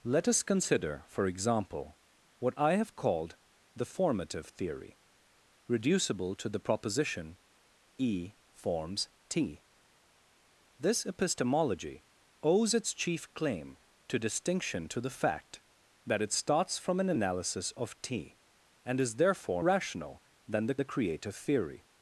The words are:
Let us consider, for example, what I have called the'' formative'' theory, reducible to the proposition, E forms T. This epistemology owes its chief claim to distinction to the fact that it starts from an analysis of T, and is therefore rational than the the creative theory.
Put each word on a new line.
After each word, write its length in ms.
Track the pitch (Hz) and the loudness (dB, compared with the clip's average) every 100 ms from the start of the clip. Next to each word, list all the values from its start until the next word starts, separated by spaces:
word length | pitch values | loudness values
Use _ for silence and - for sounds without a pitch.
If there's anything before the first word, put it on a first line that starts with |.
Let 240 | 117 143 208 | 2 2 4
us 140 | 233 | 2
consider, 640 | - 196 - 123 85 71 | 2 0 4 2 0 -6
for 220 | - - 95 | -6 0 0
example, 680 | 90 104 113 90 76 73 - _ _ _ _ | 2 2 2 0 -6 -8 -14 _ _ _ _
what 160 | 123 143 | -2 2
I 160 | 147 | 4
have 220 | 190 220 | 4 0
called 400 | - 123 85 85 - _ _ _ | 0 0 2 -2 -10 _ _ _
the'' 100 | - 123 | -6 -6
formative'' 540 | - 180 107 80 82 - - | 2 2 2 -2 -8 -10 -6
theory, 380 | 92 67 - - _ _ _ _ _ _ - | -6 -6 -10 -20 _ _ _ _ _ _ -2
reducible 680 | 120 123 190 - 101 92 98 | 0 4 2 2 -2 -2 -4
to 120 | 110 | -4
the 100 | 104 | -4
proposition, 800 | - 107 110 104 151 - 80 87 _ _ _ _ _ - | 0 0 0 0 -2 -4 -10 -14 _ _ _ _ _ -2
E 340 | 131 92 90 - _ | 0 0 -4 -14 _
forms 580 | - 104 85 80 101 - _ _ | -6 -2 -2 -2 -4 -6 _ _
T. 320 | 170 107 78 _ _ _ _ _ _ _ _ _ _ _ _ | 0 0 -4 _ _ _ _ _ _ _ _ _ _ _ _
This 260 | 180 233 | 0 2
epistemology 960 | 202 - 185 - 123 147 156 87 78 65 _ _ _ _ | -2 -2 0 2 2 2 2 0 -4 -12 _ _ _ _
owes 320 | 151 190 226 | 4 4 6
its 220 | 226 - | 2 0
chief 360 | - - 165 - | -4 -2 -2 -6
claim 420 | - 147 92 69 65 _ _ - | -4 -2 -2 -6 -16 _ _ -4
to 100 | 123 | -2
distinction 680 | 110 - - 185 - 95 80 | 0 -2 0 0 -2 -4 -4
to 140 | 127 | -6
the 140 | 127 | -6
fact 460 | - 147 78 - - _ _ _ _ - | 0 0 0 -10 -20 _ _ _ _ -2
that 160 | 104 | 0
it 100 | 107 | 0
starts 460 | - - 151 180 - | 0 2 2 2 -2
from 200 | - 185 | 0 2
an 100 | 190 | 2
analysis 600 | 143 98 90 87 98 - - | 2 2 0 -2 -4 -6 -4
of 180 | 120 - | -6 -6
T, 360 | - 117 - - _ _ _ _ | -6 -6 -6 -18 _ _ _ _
and 160 | 120 127 | -4 0
is 180 | 127 110 | 0 4
therefore 460 | 180 185 - 90 | 2 2 -2 2
rational 640 | 170 190 - 90 76 - _ _ - | 2 2 0 -8 -10 -14 _ _ -2
than 200 | 107 110 | 0 0
the 140 | 135 | 0
the 140 | 135 | -2
creative 460 | - 98 78 104 - | 0 0 0 -6 -6
theory. 480 | - 139 80 65 _ _ | 0 2 0 -6 _ _